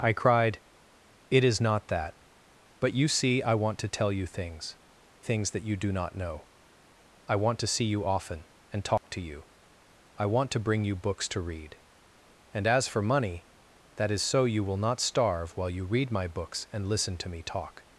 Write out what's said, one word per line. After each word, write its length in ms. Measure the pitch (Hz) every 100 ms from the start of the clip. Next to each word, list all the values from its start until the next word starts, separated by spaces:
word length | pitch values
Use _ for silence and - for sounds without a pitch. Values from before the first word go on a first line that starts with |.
I 100 | 117
cried, 500 | 110 127 120 113 104 - - - - - - -
"it 140 | 131
is 180 | 127 104
not 280 | 113 107 -
that; 340 | 87 80 - - - - - - -
but 160 | 131
you 120 | 123 151
see 360 | - 131 127
I 100 | 117
want 240 | 113 107 104
to 100 | 104
tell 220 | - 107
you 140 | 98
things; 500 | 92 - 87 80 - - - - - -
things 320 | - 110 101
that 100 | 98
you 140 | 110 101
do 160 | 104
not 240 | 92 87 92
know. 320 | 90 76 - - - - - - - - -
I 80 | 104
want 240 | 107 117
to 80 | 113
see 160 | -
you 200 | 113 104
often 420 | 98 95 - 82 - - -
and 120 | 104
talk 260 | - 110 -
to 100 | -
you. 240 | 85 73 - - - - - - - -
I 80 | 104
want 240 | 117 135
to 140 | - 104
bring 180 | 107
you 120 | 104 95
books 320 | 101 98 -
to 120 | 104
read. 380 | 85 80 78 - - - - - - - -
And 140 | 107 107
as 220 | 127 -
for 140 | 110
money, 440 | 104 143 107 85 - - - - -
that 160 | - 104
is 140 | 104
so 200 | - 135
you 200 | 127 107
will 140 | 98 98
not 200 | 110 123
starve 540 | - - 113 85 85
while 180 | - 92
you 140 | 90
read 260 | 92 117 135
my 160 | 104 90
books 400 | 85 82 - -
and 160 | 107 95
listen 280 | 107 - 90
to 100 | 92
me 160 | 85
talk. 400 | - 98 76 - -